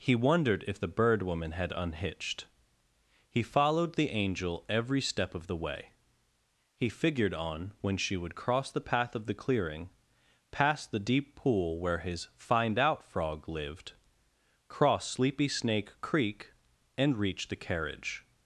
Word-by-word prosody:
He 130 -3 +6
wondered 130 - +4
if 100 0 -4
the 85 - -5
Bird 115 -2 +5
Woman 85 -3 -3
had 90 +1 -3
unhitched. 85 -3 -4 0.8
He 120 - +1
followed 150 +8 +3
the 155 -4 +2
Angel 90 -5 -2
every 115 +6 +1
step 105 -8 -1
of 85 -3 -8
the 90 - -4
way. 80 -1 -6 0.8
He 120 - 0
figured 115 - +1
on 80 +5 -6
when 100 -1 0
she 95 +1 0
would 85 -1 -7
cross 130 +6 0
the 150 - -4
path 120 -1 +1
of 115 -2 -6
the 105 - -2
clearing, 90 - -2 0.6
pass 145 +1 +2
the 110 - -2
deep 135 +7 +1
pool 90 - +1
where 85 -1 0
his 85 0 -6
"find 115 -3 +2
out" - - +4
frog 75 -2 -4
lived, 75 -2 -7 0.8
cross - - +3
Sleepy 135 +3 +2
Snake 110 -6 0
Creek, 105 0 0 0.5
and 140 +2 +4
reach 100 -4 -2
the - - -3
carriage. - - -4
105 Hz, 155 wpm, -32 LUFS, 85-130 Hz, 0.8 s, He